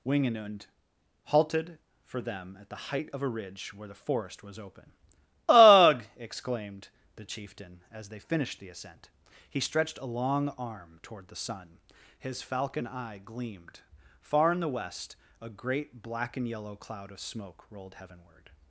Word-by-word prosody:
Wingenund 115 -7 -2 0.6
halted 160 +2 +1 0.3
for 125 - -7
them 95 -5 -9
at 100 - -21
the - - -11
height 140 +2 -4
of 140 - -8
a 140 - -1
ridge 100 -5 -8
where 105 +1 -14
the 100 - -15
forest - - -5
was 100 0 -16
open. 100 -4 -17 0.5
"Ugh!" 195 - +11
exclaimed 110 -4 -8 0.3
the 105 - -14
chieftain, 100 -4 -13
as 110 -2 -14
they 110 - -13
finished 145 +6 -4
the 95 - -16
ascent. 90 - -16 0.4
He 140 - -5
stretched 160 +3 -1
a - - -10
long 130 +4 -1
arm 110 -11 -12
toward 100 -5 -15
the - - -20
sun; 85 -3 -9 0.4
his 130 -1 -8
falcon 130 -1 -4
eye 115 -4 -10
gleamed. 110 -3 -12 0.4
Far 155 +3 +3
in 175 - -1
the 165 -3 -2
west 125 -3 -8 0.2
a 115 0 -13
great 125 +3 -6
black 115 +2 -6
and 125 -2 -4
yellow 105 -3 -9
cloud 100 -1 -13
of 100 - -17
smoke 100 -5 -12
rolled 95 -2 -16
heavenward. 85 -3 -21
115 Hz, 160 wpm, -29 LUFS, 100-135 Hz, 0.6 s, Ugh